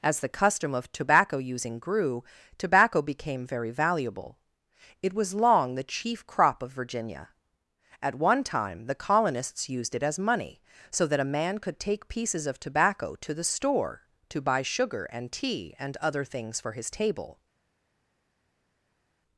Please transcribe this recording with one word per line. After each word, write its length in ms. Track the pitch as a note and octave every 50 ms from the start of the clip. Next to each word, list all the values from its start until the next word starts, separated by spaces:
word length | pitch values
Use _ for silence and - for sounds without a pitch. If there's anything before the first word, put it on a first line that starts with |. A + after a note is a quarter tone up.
| -
As 160 | D3+ D3+ -
the 160 | - B2+ -
custom 380 | - G3 G#3 G3+ - - D3 C3+
of 180 | B2 B2+ -
tobacco 460 | - - C#3 C3+ D3+ E3 G3 - -
using 400 | C3+ C3 B2+ B2+ A#2+ - A#2 A2+
grew, 460 | A#2 - E3+ G3+ A3 F#3 C#3 B2 A#2+ - - - - - _ -
tobacco 440 | - - F3 F#3 F#3+ A3 A3+ - E3
became 440 | C#3+ D3+ C#3 - - D#3 C3+ B2+ B2
very 260 | B2 C3+ A#2+ A#2 A2+
valuable. 680 | A#2+ C#3 D3+ E3+ F3 D#3+ C3 A#2 G2 F#2+ - - - _ _ _ _ _ _ _ _ _ - - - _ -
It 100 | F#3 F#3
was 220 | G#3+ G#3+ F3+ F#3+
long 400 | G#3 A3+ A#3+ A3+ F3 C3+ B2+ B2+
the 80 | C3+ C3
chief 420 | - - - - A#3 A#3 - -
crop 380 | - - - F3 D3 - - B2+
of 80 | B2
Virginia. 580 | C3 C3 B2 B2 - A#2+ A2+ A2+ F2 C2+ D#2 - _ _ _ _ _ _ _ _ _ _ _ _ - _
At 140 | - C#3 A#2+
one 280 | C3 D#3 F#3 A#3+ C#4 C4
time 440 | - - B2 G#2+ G2 F2 F2 A2+
the 140 | - G2 _
colonists 680 | - - G3 G#3+ A3+ F3+ C3+ A#2+ C3+ - - - - -
used 240 | C3 B2+ A#2 - -
it 80 | B2
as 160 | C#3+ D3+ D3+
money, 420 | F3+ F#3+ A3 A#3+ F#3+ G#2+ - - _ _ _ - - - -
so 160 | - - F3+
that 140 | D3 D3 C#3
a 160 | C3+ C#3 C#3+
man 240 | D3 D#3+ F3+ G3 G#3+
could 200 | - F#3 D#3 _
take 280 | - G3+ G#3 G#3 -
pieces 400 | _ - A3+ A#3 G#3+ - E3 D3
of 120 | C#3+ B2+ -
tobacco 560 | - C#3+ C#3 D3+ E3 G3+ G3 - - D#2 -
to 160 | - - - D3
the 100 | D#3 E3+
store 580 | - - - - C#4 C#4 F#3+ G#2+ C2+ - - _ _ _ _ _ _
to 100 | - D3+
buy 220 | C#3 C#3+ B2+ C3
sugar 420 | C3+ - - - B3+ A3+ C3 G#2+ E2+
and 260 | - - A#2+ B2 B2
tea 420 | - - - C4+ A3 C3 F2+ D#2 - -
and 200 | C3+ C#3 C3+ -
other 260 | D3+ D#3 C#3+ C#3+ C#3
things 380 | - - B2+ A2+ A2 A2+ -
for 120 | - A#2
his 180 | G#2 A#2+ A2 -
table. 480 | - - G#3+ A3 E3+ - D#2+ - - _ _ _ _ _ _ _ _ _ _ _ _ _ _ _ _ _ _ _ _ _ _ _ _ _ _ _ _ _ _ _ _ _ _ _ _ _ _ _ _